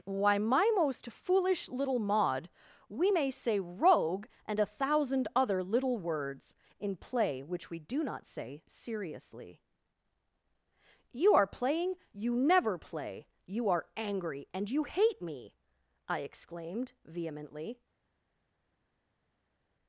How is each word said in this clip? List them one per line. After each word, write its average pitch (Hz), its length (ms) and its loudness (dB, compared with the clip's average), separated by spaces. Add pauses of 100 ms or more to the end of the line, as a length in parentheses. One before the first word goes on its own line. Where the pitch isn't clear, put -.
'Why, 202 320 2
my 262 380 4
most 285 360 0
foolish 370 580 0
little 254 300 0
Maud, 185 500 2 (400)
we 311 220 0
may 302 200 2
say 220 300 0
rogue, 190 640 2 (200)
and 208 140 -2
a 208 60 4
thousand 269 720 0
other 208 260 2
little 240 360 0
words 147 560 -4 (240)
in 202 180 -4
play 165 460 0
which 170 280 -6
we 170 100 -6
do 262 240 -4
not 165 220 -6
say 139 420 -8
seriously.' 135 960 -8 (1500)
'You 359 220 6
are 202 120 6
playing 339 500 -2 (160)
you 226 220 -2
never 254 440 4
play 120 480 -8 (240)
you 220 180 0
are 175 180 2 (100)
angry, 180 580 -4
and 196 160 -4
you 285 140 0
hate 440 360 2
me,' 139 360 -8 (520)
I 165 120 -2
exclaimed, 170 720 -8 (120)
vehemently. 160 760 -8 (2000)